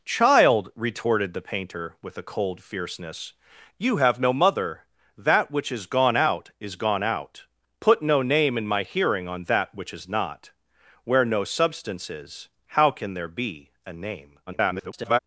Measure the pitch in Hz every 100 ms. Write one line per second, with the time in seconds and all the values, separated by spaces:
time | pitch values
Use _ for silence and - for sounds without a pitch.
0 | - - 233 277 165 110 92 - 117 104
1 | 120 110 98 92 - 101 92 87 82 _
2 | 92 95 - - 98 90 - 98 87 -
3 | 85 78 - _ _ - - _ 240 190
4 | 131 120 127 131 185 127 90 78 _ _
5 | _ - 110 190 - 147 - 120 92 127
6 | 131 117 147 87 - _ 104 90 110 98
7 | 104 90 71 - - _ _ _ - -
8 | 151 143 127 151 147 120 107 104 98 185
9 | 170 101 90 90 85 110 95 107 90 80
10 | 82 107 87 73 - _ _ _ _ _
11 | - 131 120 107 98 - 165 - - 90
12 | - 78 73 - - _ _ - 151 -
13 | 104 92 85 85 123 76 71 _ 95 85
14 | 101 92 71 73 - 90 98 90 - -
15 | 113 117